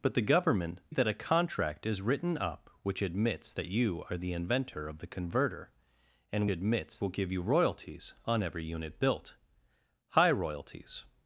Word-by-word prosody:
"But 135 - +1
the 125 - +5
Government 95 - +3
that 130 -3 +2
a 105 - +3
contract 160 - +1
is 110 -3 0
written 145 - +1
up 85 - -4
which 100 0 -2
admits 100 +3 0
that - - -4
you 100 -3 +1
are 90 - -2
the 90 0 -3
inventor 85 -2 -1
of 75 0 -10
the - - -10
Converter, 90 -2 -1 0.6
and 105 0 +1
admits 100 +4 0
will 100 - +1
give 95 0 -2
you 95 -1 -1
royalties - - +1
on 115 -2 +2
every 85 -2 -4
unit 80 -1 -7
built. - - +1 0.7
High - - +7
royalties. 75 -2 -4
95 Hz, 165 wpm, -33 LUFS, 85-115 Hz, 0.7 s, High